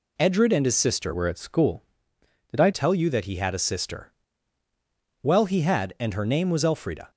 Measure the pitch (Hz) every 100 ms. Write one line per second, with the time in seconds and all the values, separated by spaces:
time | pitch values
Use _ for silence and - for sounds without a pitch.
0 | _ - 170 185 233 175 131 - 127 -
1 | 85 78 87 - - - 135 82 _ _
2 | _ _ _ _ _ 120 185 196 143 190
3 | 165 123 92 90 95 90 - 95 - -
4 | - _ _ _ _ _ _ _ _ _
5 | _ _ 123 185 202 190 156 151 95 -
6 | 117 98 104 147 185 165 160 156 98 80
7 | -